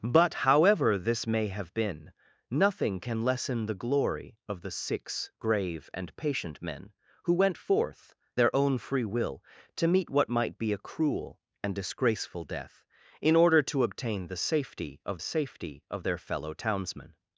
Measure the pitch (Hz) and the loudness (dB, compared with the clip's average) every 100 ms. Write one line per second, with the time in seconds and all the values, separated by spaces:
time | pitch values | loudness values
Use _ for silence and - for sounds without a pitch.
0 | 123 156 170 - 131 143 180 202 127 101 | 6 4 4 2 4 6 6 6 2 2
1 | 90 117 117 110 107 95 90 110 107 76 | 0 -2 0 0 -2 -4 -6 -2 -2 -4
2 | 78 _ _ _ _ 135 202 196 123 92 | -12 _ _ _ _ 0 0 0 -2 -2
3 | 120 113 117 127 - 120 107 98 120 143 | -4 0 0 0 -2 -2 -2 -4 -2 0
4 | 117 76 78 _ - 95 92 - - 110 | 0 -2 -8 _ -10 -8 -8 -8 -4 -4
5 | - - - _ 110 107 92 82 - - | -4 -10 -10 _ 0 0 0 -6 -8 -10
6 | 90 - 151 139 85 73 87 71 110 _ | -10 -4 -4 -4 -6 -8 -8 -10 -14 _
7 | _ _ - 175 196 175 - 185 73 - | _ _ 0 2 2 0 0 2 2 -4
8 | - _ _ - 120 139 139 131 - 135 | -20 _ _ 2 4 4 2 0 -2 -2
9 | 110 117 95 67 _ - - - 165 185 | 0 0 -2 -4 _ -20 -18 -2 2 2
10 | 170 135 - 120 104 - 110 101 - - | 2 0 2 0 0 -2 -2 -2 -4 -2
11 | 151 101 76 - _ _ 101 95 98 - | 0 0 -6 -14 _ _ -4 -4 -6 0
12 | 123 110 - 87 80 80 65 _ _ _ | 0 0 -6 -10 -6 -8 -8 _ _ _
13 | - - 156 165 170 160 139 139 117 - | -20 -2 4 6 6 6 4 0 0 0
14 | 123 104 87 92 - 156 135 - 78 67 | -4 -4 -4 -6 -2 -2 -4 -8 -8 -8
15 | - 90 - 160 139 - 82 71 _ 98 | -8 -8 -6 -6 -6 -8 -10 -10 _ -6
16 | 92 87 - 78 76 76 117 98 92 - | -4 -4 -4 -6 -6 -6 -4 -4 -6 -10
17 | 69 _ _ | -16 _ _